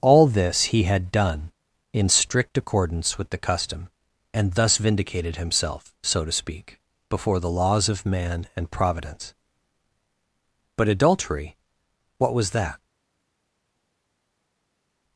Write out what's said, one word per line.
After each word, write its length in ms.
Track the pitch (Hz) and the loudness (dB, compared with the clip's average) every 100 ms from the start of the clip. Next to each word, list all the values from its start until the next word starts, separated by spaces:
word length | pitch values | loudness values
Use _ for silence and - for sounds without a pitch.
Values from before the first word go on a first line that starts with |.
All 240 | 131 147 | 8 8
this 500 | 151 107 90 - - | 8 4 2 0 0
he 80 | 113 | 0
had 280 | 95 98 92 | 2 0 0
done 400 | 104 95 76 80 _ _ _ _ | 0 0 -2 -10 _ _ _ _
in 160 | 110 98 | -2 2
strict 480 | - - 123 123 139 | 2 2 -2 0 -4
accordance 640 | - 104 87 82 - - | 0 -2 0 -2 -4 -6
with 100 | - | -8
the 80 | 95 | -6
custom 520 | - 90 - 82 90 _ _ _ _ | -2 -2 -4 -10 -14 _ _ _ _
and 200 | 110 98 | -2 0
thus 240 | 90 110 - | 2 2 2
vindicated 580 | 107 101 98 92 85 | 2 0 -2 -4 -6
himself, 580 | 82 82 - 80 - - _ | -6 -4 -2 -2 -8 -14 _
so 240 | - 92 | -2 -2
to 60 | 80 | -2
speak, 480 | - - 78 - - _ _ _ | -6 -8 -14 -18 -20 _ _ _
before 280 | - - 92 | -4 -2 -2
the 120 | 87 | 0
laws 400 | 87 92 107 101 | 0 2 2 0
of 160 | 101 98 | -2 -4
man 400 | 92 87 87 90 - | -2 -2 -6 -8 -8
and 140 | 85 | -8
Providence. 640 | - 92 82 76 - - _ _ _ _ _ _ _ _ _ _ _ _ _ _ - | -2 -2 -2 -8 -14 -18 _ _ _ _ _ _ _ _ _ _ _ _ _ _ -2
But 100 | 107 | 0
adultery 720 | 98 147 185 - 76 76 _ _ _ _ _ _ _ | 4 2 2 -2 -8 -8 _ _ _ _ _ _ _
what 160 | 127 | -2
was 200 | 120 101 | 0 -2
that? 280 | 117 85 - _ _ _ _ _ _ _ _ _ _ _ _ _ _ _ _ _ _ _ _ _ _ _ | -2 -4 -8 _ _ _ _ _ _ _ _ _ _ _ _ _ _ _ _ _ _ _ _ _ _ _